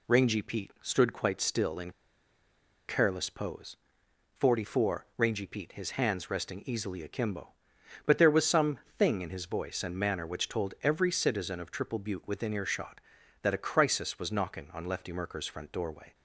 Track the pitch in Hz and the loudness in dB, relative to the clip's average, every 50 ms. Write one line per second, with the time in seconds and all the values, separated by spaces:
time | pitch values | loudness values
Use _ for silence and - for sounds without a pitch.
0 | _ - 117 127 131 117 107 110 101 - - 113 98 - - _ - - - - | _ 6 6 6 6 4 2 0 -2 -4 -6 -6 -6 -8 -18 _ -10 -2 4 4
1 | 123 117 - - - 104 98 - - - - 117 104 82 80 87 87 90 - _ | 4 4 2 -2 -2 -2 0 0 -4 -2 0 0 0 0 -2 -6 -8 -10 -12 _
2 | _ _ _ _ _ _ _ _ _ _ _ _ _ _ _ _ _ - - - | _ _ _ _ _ _ _ _ _ _ _ _ _ _ _ _ _ -6 0 2
3 | 120 101 92 90 - - _ - 104 92 80 - - - - _ _ _ _ _ | 2 2 2 -2 -6 -8 _ -6 -6 -6 -6 -8 -14 -18 -20 _ _ _ _ _
4 | _ _ _ _ _ _ _ _ - 131 120 113 104 - - 131 113 101 87 - | _ _ _ _ _ _ _ _ 4 4 4 4 0 -2 0 2 2 2 0 -2
5 | - _ _ - 117 117 110 101 101 - - 107 87 - - - 95 - - - | -8 _ _ 0 0 0 0 -2 -6 -6 -8 -10 -10 -10 -10 -10 -8 -6 -2 0
6 | 131 110 95 92 87 - 98 90 - - 92 98 - - 120 110 - 104 90 90 | 0 0 0 -2 -4 -4 -4 -4 -4 -4 -8 -10 -6 -6 -6 -4 -4 -4 -6 -6
7 | 76 73 - - 120 107 95 85 - - _ _ _ _ _ _ _ - - - | -8 -8 -4 -2 -2 -2 -2 -6 -10 -14 _ _ _ _ _ _ _ -20 -20 -6
8 | _ - 147 147 170 156 147 160 156 - - 160 151 151 143 - - _ _ _ | _ 2 6 8 8 8 8 6 4 4 4 4 4 2 0 -4 -12 _ _ _
9 | 214 170 113 95 90 80 92 92 87 - 110 101 78 73 - - - 90 87 92 | 2 4 4 0 -2 -4 -6 -8 -6 -4 -2 -4 -4 -4 -6 -6 -4 -4 -2 0
10 | 101 101 98 87 82 82 90 - - - - 117 101 95 - _ - 143 156 165 | 0 0 0 -2 -4 -4 -4 -4 -4 -4 -2 -2 -2 -2 -6 _ 0 0 2 2
11 | 185 180 175 - - 143 113 104 87 87 95 87 87 - - - 127 - 117 107 | 0 0 0 2 0 0 0 0 -4 -4 -6 -6 -6 -8 -6 -6 -4 -4 -4 -4
12 | 98 107 98 87 - - 101 - 120 107 107 104 98 - - - - - - - | -2 -4 -6 -4 -4 -6 -4 -4 -2 -2 -2 -2 -2 -4 -4 -4 -6 -10 -12 -20
13 | _ - - - - _ _ _ - 104 98 - - - - 160 151 131 - - | _ -20 -20 -20 -20 _ _ _ 0 0 0 0 -4 0 4 4 4 4 2 -4
14 | 90 - - - 92 87 107 104 95 92 - - 73 78 82 82 85 90 92 90 | -4 -8 -6 -6 -6 -2 -2 -2 -2 -2 -6 -12 -14 -10 -10 -8 -4 -4 -6 -4
15 | - 92 85 90 85 - - 80 76 - - 78 76 - - 92 87 80 78 - | -6 -6 -6 -6 -6 -6 -6 -8 -8 -8 -10 -12 -14 -8 -6 -4 -4 -4 -6 -10
16 | - - _ _ | -18 -20 _ _